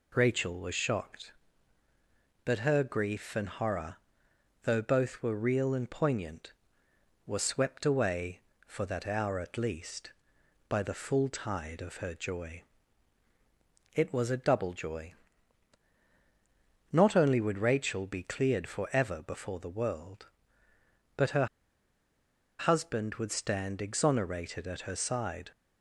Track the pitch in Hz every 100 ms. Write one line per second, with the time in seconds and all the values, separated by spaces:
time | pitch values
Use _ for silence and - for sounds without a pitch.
0 | _ 127 123 - 90 87 90 - - 107
1 | - - - _ _ _ _ _ _ _
2 | _ _ _ _ - 117 127 147 135 110
3 | 104 107 - 110 101 - 113 95 80 -
4 | _ _ _ _ _ _ - 113 110 131
5 | 123 - 120 107 117 131 135 131 120 -
6 | 156 117 82 82 - _ _ _ _ _
7 | _ _ - 101 - - 135 - 151 135
8 | 104 87 87 92 _ _ _ - 95 90
9 | - 107 104 95 85 - 117 80 - -
10 | - _ _ _ _ _ _ 107 101 95
11 | - 135 135 - 113 95 78 82 87 -
12 | 92 82 - 90 82 82 _ _ _ _
13 | _ _ _ _ _ _ _ _ _ -
14 | 160 127 120 127 - 120 92 87 82 80
15 | 82 - _ _ _ _ _ _ _ _
16 | _ _ _ _ _ _ _ _ _ 151
17 | 208 196 147 127 107 98 113 139 - 95
18 | 95 95 - - 135 110 82 - 95 131
19 | 117 80 78 87 - 92 87 98 117 80
20 | 95 101 - _ _ _ _ _ _ _
21 | _ - 139 143 131 _ _ _ _ _
22 | _ _ _ _ _ - - 160 - 117
23 | 107 104 110 - - 98 98 98 104 -
24 | 156 131 90 87 85 - 87 87 - 92
25 | - 123 107 85 85 _ _ _